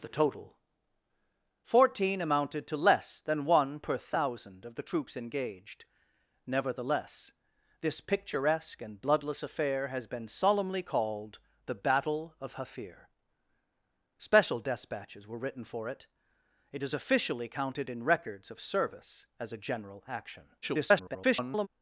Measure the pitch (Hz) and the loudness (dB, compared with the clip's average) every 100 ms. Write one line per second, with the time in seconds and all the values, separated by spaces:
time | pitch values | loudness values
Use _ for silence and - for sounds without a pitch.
0 | 120 147 151 113 98 _ _ _ _ _ | -6 2 2 2 -16 _ _ _ _ _
1 | _ _ _ _ _ _ - 233 254 247 | _ _ _ _ _ _ 4 8 8 6
2 | 190 190 160 147 143 151 127 147 185 131 | 0 2 2 2 2 -4 -4 4 6 6
3 | - - - 151 143 165 135 147 - 127 | 2 -6 -2 -2 6 6 4 -4 -4 -4
4 | - 170 143 120 104 95 117 117 - 170 | 0 0 0 -2 -12 -12 -12 -10 -4 -4
5 | 135 131 117 139 123 95 101 - - _ | -2 -8 -4 -4 -4 -6 -14 -16 -18 _
6 | _ _ _ _ - 131 135 123 123 143 | _ _ _ _ -2 -2 0 -4 0 0
7 | - - - _ _ _ _ _ 160 - | 0 -6 -6 _ _ _ _ _ 0 0
8 | - 151 - 143 143 160 - - 110 101 | 0 -2 0 0 2 2 0 -6 -10 -6
9 | 131 151 147 143 143 - 143 135 135 131 | 2 2 2 -6 -6 -2 0 0 -2 -4
10 | 113 120 113 - 196 202 190 190 180 135 | -6 -8 -2 2 4 4 0 -4 0 0
11 | 110 107 107 - _ _ - 113 135 135 | 0 -4 -8 -16 _ _ -8 -2 2 2
12 | 156 151 165 _ 135 - 127 - 98 - | 2 -4 -4 _ -10 -8 -8 -8 -12 -14
13 | - _ _ _ _ _ _ _ _ _ | -20 _ _ _ _ _ _ _ _ _
14 | _ _ - 214 - 120 117 120 - 110 | _ _ 6 6 6 -2 -2 -6 -6 -10
15 | 98 110 101 117 131 127 113 117 110 113 | -10 -18 -12 -8 -8 -8 -10 -8 -8 -10
16 | - _ _ _ _ _ _ 143 135 147 | -16 _ _ _ _ _ _ -6 -2 -2
17 | - - - 120 117 143 135 131 127 120 | 2 2 4 -2 -4 -4 -4 -4 -6 -4
18 | 123 165 - 98 - 113 - 202 143 - | 2 2 2 -10 -12 -6 -2 0 0 -4
19 | - - - _ 117 113 - 120 101 98 | -10 -10 -12 _ -8 -6 -4 -4 -6 -14
20 | - 120 - - 76 _ - 156 - 202 | -8 -10 -8 -16 -18 _ -2 0 4 4
21 | - - 262 233 123 208 202 _ | 4 0 2 2 0 -2 -4 _